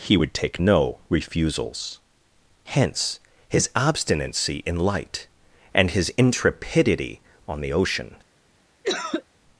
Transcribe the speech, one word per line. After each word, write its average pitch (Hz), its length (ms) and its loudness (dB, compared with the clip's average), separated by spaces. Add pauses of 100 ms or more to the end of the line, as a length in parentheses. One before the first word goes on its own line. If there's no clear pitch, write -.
He 104 140 4
would 78 180 2
take - 280 -4
no 85 400 4 (100)
refusals. 78 880 -2 (640)
Hence - 540 -2 (280)
his - 280 0
obstinacy 82 920 -2
in 85 120 -4
light, 90 500 -4 (460)
and 92 180 4
his 92 260 0
intrepidity 95 1040 2 (260)
on 76 140 -8
the 69 100 -4
ocean. 82 440 -2 (1400)